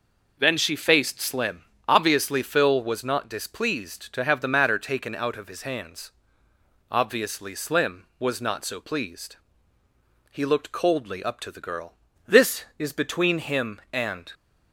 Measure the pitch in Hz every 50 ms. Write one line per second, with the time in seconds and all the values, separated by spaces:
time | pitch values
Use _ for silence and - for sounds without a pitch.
0 | _ _ _ _ _ _ _ _ 135 156 165 151 - - 151 135 - - 160 156
1 | 127 - - - - - - 127 120 104 92 85 _ _ _ _ _ - 143 202
2 | 160 165 151 135 - - 143 131 123 - - 147 143 143 139 131 113 117 113 110
3 | - 127 139 139 - 117 110 104 - - - - 226 233 190 123 95 85 - -
4 | - - - 131 123 147 151 127 - 131 135 143 139 123 107 101 - - 139 127
5 | - 117 110 80 120 120 117 110 101 92 92 - - 139 131 113 90 82 87 -
6 | - - _ _ _ _ _ _ _ _ _ _ _ _ _ _ _ _ - 120
7 | 127 107 - 117 107 101 - - 98 98 92 - - - 151 175 156 104 90 92
8 | - _ _ _ 127 127 123 120 120 113 101 - - - 104 90 _ - 151 151
9 | 117 87 85 - - - - _ _ _ _ _ _ _ _ _ _ _ _ _
10 | _ _ _ _ _ _ _ - 139 139 151 147 - - - - - 175 165 151
11 | 117 98 98 92 95 117 120 - - 101 - 92 - 92 87 85 82 85 _ _
12 | _ _ _ _ _ - 190 247 247 - - - - - _ _ 151 143 - -
13 | 147 - - - 180 175 170 160 - - 143 135 123 110 104 98 - _ - 127
14 | 120 110 95 87 85 - - _ _ _ _ _ _ _